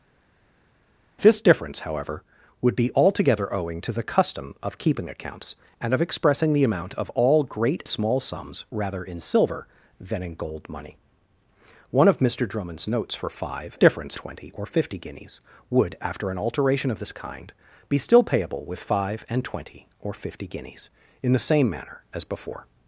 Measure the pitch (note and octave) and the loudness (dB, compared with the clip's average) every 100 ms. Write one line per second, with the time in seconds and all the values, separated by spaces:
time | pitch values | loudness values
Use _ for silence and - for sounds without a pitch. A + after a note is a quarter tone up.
0 | _ _ _ _ _ _ _ _ _ _ | _ _ _ _ _ _ _ _ _ _
1 | _ _ G#3 A3 G3 - D2+ - - D2+ | _ _ 6 8 6 4 2 -6 -4 -4
2 | C#2+ D2+ _ _ _ _ B2 G#2+ A#2+ C3+ | -4 -8 _ _ _ _ 0 2 2 4
3 | E3+ G3+ D#3 G#2+ G2 G2 E2+ E2+ - A2 | 4 4 2 2 0 -2 -4 -4 -4 -6
4 | - - - - C#2 - G#2 - D#3+ C#3 | 0 2 2 -2 -12 -10 -10 -2 0 0
5 | E2+ - C#2+ - - - _ _ A#2 B2 | -4 -10 -12 -10 -12 -12 _ _ -2 0
6 | E3+ - D#3 C#3 D#3 D3 C3 F#2 G#2 - | 0 2 2 4 2 4 2 0 -6 -6
7 | G#2 - B2 D#3 C3+ G#2+ A2+ F#2 - - | -4 2 4 4 2 -2 0 0 -2 -2
8 | G#2+ C3 - F2 C#2+ - - A2 G2 F#2 | 0 0 -2 -4 -8 -12 -8 -6 -4 -6
9 | F2+ E2+ - A#3 C#3+ C#2+ - _ _ _ | -8 -4 0 2 2 -2 -10 _ _ _
10 | F#2 G2 F2+ D#2+ D#2+ D#2 - D#2 D2 - | -6 -6 -6 -6 -8 -8 -10 -12 -12 -18
11 | _ _ _ _ _ _ - - _ B2 | _ _ _ _ _ _ -20 -20 _ 4
12 | F3+ E3+ B2 - A#2 A2 F2+ D#2+ - A#2 | 4 6 0 0 -2 -4 -6 -6 -2 -2
13 | F#2+ - - - D2 C#2 D#2 - - - | -4 -6 -8 -6 -8 -6 -10 4 4 4
14 | D2+ - - - - - G2+ - - F#2 | -6 -6 -6 -14 -16 -12 -4 -4 -4 -8
15 | - C#2+ F2+ - _ - _ B2 F2+ - | -12 -14 -12 -12 _ -20 _ 0 0 -2
16 | F#2 - G2 F#2 A2 - C3+ C3+ C3+ G#2+ | -8 -4 -4 -2 -2 0 0 0 -2 -4
17 | G2+ - C#2 C2+ F#2 _ - - _ C#3+ | -6 -8 -12 -12 -16 _ -20 -20 _ -2
18 | - A#3+ A#3+ A#2+ E2+ C#2 D2+ F2+ - G#2 | 6 6 6 0 0 -6 -8 -10 -2 0
19 | G2 A2 - B2 B2+ F2 D#2 - _ _ | 0 -6 -4 -4 -2 -8 -10 -18 _ _
20 | G#2 - F#2 - F#2 D2+ C2 - - _ | -10 -6 -10 -8 -10 -10 -10 -10 -12 _
21 | _ _ B2+ B2+ - D3+ B2 D2 - - | _ _ 2 4 4 4 4 0 -10 -18
22 | _ E2+ - G2 - - - _ | _ -6 -4 -4 -8 -12 -14 _